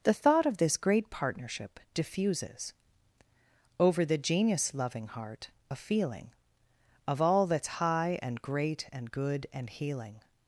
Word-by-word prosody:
The - - +6
thought 300 +6 +6
of 260 -8 0
this 165 -4 +4
great 210 +3 +2
partnership 120 - -6
diffuses 185 +1 -3 1.1
Over 175 0 +6
the 160 -1 +2
genius 175 +5 +2
loving 125 -4 -4
heart, 110 0 -11 0.2
a 140 - -6
feeling 205 +6 -3 0.7
Of 145 +2 -1
all 190 +4 +6
that's 165 -6 -2
high, 170 +1 +1
and 120 -1 -6
great, 145 +3 -3
and 120 -4 -10
good, 140 +2 -3
and 130 -4 -8
healing. 120 -6 -7
155 Hz, 135 wpm, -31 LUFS, 130-180 Hz, 1.1 s, The